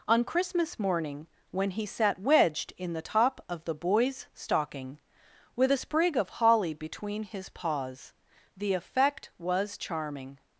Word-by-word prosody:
On 230 +2 +5
Christmas 345 +1 -1
morning, 165 -6 -2 0.2
when 195 +1 0
he 215 +3 -3
sat 205 -2 +1
wedged 200 - +4
in 180 -2 -5
the 160 - -4
top 230 +10 +2
of 175 -1 -6
the 165 - -2
Boy's 220 - +1
stocking, 140 -2 -3 0.6
with 260 +2 +3
a 275 - +5
sprig 310 +2 +1
of - - +1
holly 225 -8 +4
between 205 +8 -6
his 195 -2 -9
paws, 135 -6 -5 0.4
the 200 -1 0
effect 265 +10 +1
was 185 +4 -1
charming. 145 -5 -6
195 Hz, 145 wpm, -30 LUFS, 160-230 Hz, 0.6 s, On